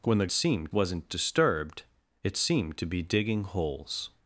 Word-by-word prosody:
When 115 -2 +4
the 100 -2 +2
seemed 130 - +2
wasn't 90 -6 -1
disturbed 75 0 +1 0.4
it - - -3
seemed 80 0 +2
to - - -3
be 90 +1 -3
digging 105 +3 0
holes. 90 -6 -4
90 Hz, 155 wpm, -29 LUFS, 80-105 Hz, 0.4 s, When